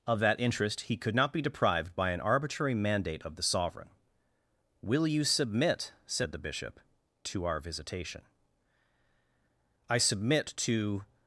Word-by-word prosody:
Of 115 -2 +2
that 110 0 +4
interest 110 -3 0
he 115 +1 -3
could 110 0 -3
not 130 +4 +4
be 160 - -1
deprived 90 - +1
by 95 -1 +1
an 90 0 -3
arbitrary 135 +4 +1
mandate 105 -7 -1
of - - -11
the - - -13
Sovereign. - - 0 0.9
"Will 145 +10 +2
you 150 -1 +1
submit", 135 -6 +2
said - - -2
the - - -7
Bishop, - - -8 0.4
"to 85 - -5
our 80 -2 -1
visitation?" 85 +2 -8 1.6
"I 120 - +3
submit 120 +5 +3
to 105 -4 -1
110 Hz, 145 wpm, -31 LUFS, 100-135 Hz, 1.6 s, that